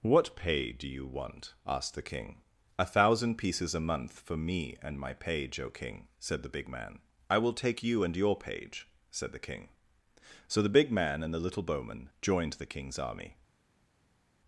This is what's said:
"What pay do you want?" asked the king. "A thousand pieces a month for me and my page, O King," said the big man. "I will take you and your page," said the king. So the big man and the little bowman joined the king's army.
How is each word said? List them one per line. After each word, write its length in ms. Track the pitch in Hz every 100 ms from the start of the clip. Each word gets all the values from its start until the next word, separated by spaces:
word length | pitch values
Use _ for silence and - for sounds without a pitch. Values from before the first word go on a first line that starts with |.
"What 320 | 110 151 -
pay 360 | - 90 73 62
do 160 | 58 67
you 180 | 67
want?" 480 | 67 67 62 - - -
asked 300 | - 67 -
the 80 | -
king. 400 | - 65 52 - _ _ _ -
"A 80 | 90
thousand 500 | 107 104 113 117 113
pieces 380 | 95 - 85
a 40 | 82
month 400 | 80 78 57 -
for 160 | -
me 400 | 82 80 92 71 -
and 180 | 73 69
my 140 | 67
page, 460 | 67 - 80 65 -
O 100 | 64
King," 380 | - 60 50 50 _
said 240 | - 73
the 80 | 69
big 180 | 73 67
man. 340 | 62 50 - _ _ _
"I 80 | 101
will 160 | 120
take 300 | 117 127 113
you 200 | 117 117
and 120 | 87
your 200 | 87 104
page," 540 | 98 - 50 - - - _ _
said 200 | - -
the 140 | -
king. 240 | - 57 50 _ _ _ _ _ - - _
So 160 | 110
the 100 | 104
big 180 | 127 147
man 300 | 107 78 73
and 100 | 80
the 80 | 82
little 220 | 90 -
bowman 480 | 85 73 57 55 67 _
joined 340 | - 92 80
the 120 | -
king's 320 | 71 71 67 65
army. 400 | 64 50 50 - _ _ _ _ _ _ _ _ _ _